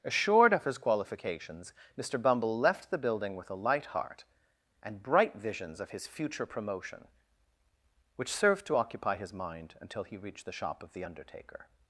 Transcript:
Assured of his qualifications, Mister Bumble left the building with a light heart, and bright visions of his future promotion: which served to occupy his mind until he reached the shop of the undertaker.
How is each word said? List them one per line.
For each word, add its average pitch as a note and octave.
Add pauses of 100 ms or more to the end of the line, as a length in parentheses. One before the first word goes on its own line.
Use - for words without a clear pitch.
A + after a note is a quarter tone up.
Assured G#3+
of G3
his C3+
qualifications, F#2+ (220)
Mister C3
Bumble A#2
left D#3+
the F#3
building G#2+
with F#2
a F#2+
light C3+
heart, - (560)
and G2+
bright E3+
visions F#2+
of F#2+
his -
future D3
promotion: - (1040)
which -
served G3+
to C#3+
occupy G#2+
his G2
mind E2
until G2
he -
reached G2
the F#2
shop -
of D#2+
the F#2
undertaker. - (200)